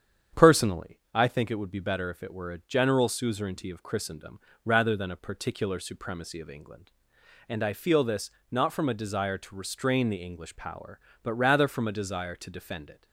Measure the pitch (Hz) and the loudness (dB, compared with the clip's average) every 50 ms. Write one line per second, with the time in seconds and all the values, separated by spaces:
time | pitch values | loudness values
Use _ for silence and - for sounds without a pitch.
0 | _ _ _ _ _ _ - - 165 165 156 - 123 107 90 80 80 - - _ | _ _ _ _ _ _ 6 10 10 10 10 8 2 0 0 -2 -8 -12 -20 _
1 | _ _ - 113 120 127 - 131 117 107 117 104 104 90 92 98 90 98 95 92 | _ _ 2 2 2 2 2 -2 -2 -2 -2 -6 -6 -6 -8 -6 -4 -4 -4 -2
2 | 90 90 87 - - 92 92 92 90 87 87 82 _ _ - 127 127 135 135 131 | -4 -6 -6 -10 -12 -12 -10 -10 -10 -10 -10 -12 _ _ 2 2 4 4 4 4
3 | 123 113 - - 127 120 107 98 104 98 92 - - 95 87 - _ - - 104 | 4 2 0 -2 -2 -4 -2 -2 -4 -6 -6 -8 -8 -10 -10 -10 _ -6 -4 -4
4 | - - 82 78 - - - - _ _ - _ _ 113 113 113 117 113 110 98 | -4 -6 -10 -12 -14 -16 -18 -18 _ _ -20 _ _ 4 4 4 4 4 0 0
5 | 98 92 90 - - - 98 _ - 127 113 - 113 98 92 87 - - 98 - | -2 -6 -6 -8 -8 -10 -10 _ -6 -6 -4 -2 -4 -2 -2 -4 -6 -10 -12 -10
6 | - - 90 85 82 - - 82 78 78 71 73 78 - 57 65 92 _ _ _ | -10 -10 -8 -8 -10 -10 -12 -12 -12 -12 -14 -16 -16 -20 -20 -20 -20 _ _ _
7 | _ _ _ _ _ - - - - - 120 110 110 104 98 - - 175 160 147 | _ _ _ _ _ -20 -20 -20 -10 -8 -4 -2 -2 -2 -4 -4 0 4 4 4
8 | 131 113 107 101 - - _ _ _ _ 117 123 139 160 - - 165 135 117 104 | 4 2 -2 -4 -6 -10 _ _ _ _ 0 0 0 0 0 0 0 0 0 -2
9 | 110 101 104 98 98 98 95 92 - - 98 95 95 - - - - 131 131 131 | -4 -4 -2 -2 0 -2 -2 -6 -8 -12 -14 -12 -10 -10 -8 -2 0 2 2 2
10 | 127 113 101 90 87 90 87 85 80 - - - - 85 82 - - - 101 _ | 2 0 0 -2 -6 -10 -12 -12 -14 -16 -16 -12 -12 -12 -12 -12 -14 -16 -18 _
11 | _ _ - _ _ 120 113 120 127 131 143 143 147 135 - 135 117 110 101 107 | _ _ -20 _ _ -6 0 2 4 4 6 6 4 2 2 -2 -2 -2 -2 -4
12 | 101 95 98 90 90 87 87 - - 101 87 90 - - 95 85 73 - - _ | -4 -4 -4 -6 -6 -6 -10 -12 -14 -14 -14 -14 -12 -10 -12 -12 -12 -14 -20 _
13 | _ _ | _ _